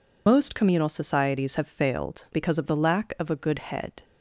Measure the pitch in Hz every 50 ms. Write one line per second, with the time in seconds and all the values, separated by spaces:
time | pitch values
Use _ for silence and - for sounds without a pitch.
0 | _ _ _ _ _ 202 247 285 277 - - - 220 190 180 165 156 156 - -
1 | 151 - - 143 139 139 139 135 135 131 - - 147 - - - 151 135 123 -
2 | 71 - - - - _ - 160 - 180 156 160 143 - 156 147 156 160 170 202
3 | 220 _ - - 160 151 160 139 - 156 151 - - - - - - - _ -
4 | - _ _ _